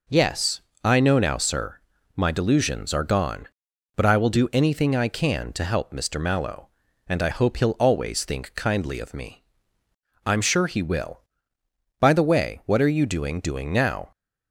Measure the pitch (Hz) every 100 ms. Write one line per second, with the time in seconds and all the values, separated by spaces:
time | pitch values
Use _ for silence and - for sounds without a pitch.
0 | _ 147 117 - - - _ _ 110 127
1 | 135 139 87 64 - 69 57 - _ _
2 | _ - 85 80 92 147 120 60 50 73
3 | 80 101 76 53 - _ _ _ _ -
4 | 104 107 117 110 127 127 156 147 143 131
5 | 120 - 160 78 60 - 87 107 - 65
6 | - 78 85 95 62 - - _ _ _
7 | - 87 85 - 123 - 117 - 127 95
8 | 57 57 - 67 65 - 110 104 76 64
9 | 53 139 - - _ _ _ _ _ _
10 | _ _ - 107 - 180 180 107 82 82
11 | 50 - _ _ _ _ _ _ _ _
12 | 131 160 151 160 64 52 - 110 147 151
13 | 131 87 71 85 82 67 71 101 127 50
14 | - _ _ _ _